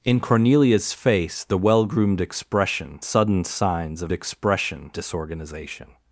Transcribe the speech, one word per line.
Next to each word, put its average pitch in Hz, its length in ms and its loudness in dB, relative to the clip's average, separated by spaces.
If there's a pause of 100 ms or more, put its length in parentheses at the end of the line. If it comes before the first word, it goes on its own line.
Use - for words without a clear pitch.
In 123 160 2
Cornelia's 120 720 4
face 95 500 0
the 95 160 -2
well 110 260 4
groomed 101 360 0
expression 85 840 -4
sudden 104 400 2
signs 85 580 -4
of 85 100 -4
expression - 800 -4
disorganization. 78 1040 -10 (160)